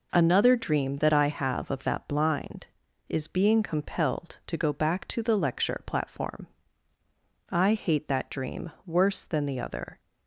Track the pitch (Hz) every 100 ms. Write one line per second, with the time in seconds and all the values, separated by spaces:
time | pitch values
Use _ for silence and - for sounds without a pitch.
0 | _ 180 165 185 240 247 - 151 135 143
1 | 156 151 147 147 135 98 - 135 - -
2 | - 143 156 151 - - - _ _ _
3 | _ 160 - 185 202 220 208 151 - -
4 | 143 - - - - 160 151 143 156 185
5 | - - 226 214 143 - - - - 143
6 | - - - - 175 _ _ _ _ _
7 | _ _ _ _ _ 175 190 214 - 151
8 | - 135 - - 131 - - - - 165
9 | 196 - - 156 143 127 - 58 - -
10 | _ _